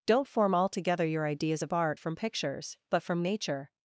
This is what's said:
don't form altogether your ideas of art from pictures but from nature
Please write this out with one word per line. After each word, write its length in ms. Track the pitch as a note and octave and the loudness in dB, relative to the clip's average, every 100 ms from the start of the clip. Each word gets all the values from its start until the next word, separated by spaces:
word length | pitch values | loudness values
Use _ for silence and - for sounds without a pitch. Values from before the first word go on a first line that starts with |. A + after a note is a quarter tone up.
| - | 4
don't 200 | A#3+ C#4 | 2 2
form 280 | - G3+ | 2 4
altogether 500 | F3+ F#3+ - E3+ F3 | 4 2 0 -2 0
your 220 | D#3+ D#3 D3+ | 0 0 -2
ideas 360 | D3 D#3 D#3 | -2 0 0
of 100 | D3+ | -2
art 280 | E3+ E3 C#3+ | 0 0 -2
from 180 | E3 | -6
pictures 640 | E3 A3+ - D3 C#3 - - _ | -4 -4 -4 -4 -6 -10 -16 _
but 100 | F3 | -2
from 220 | - F3 | 0 -2
nature 480 | F3 G#3 - C#3 C#3 _ | 0 -2 -4 -6 -8 _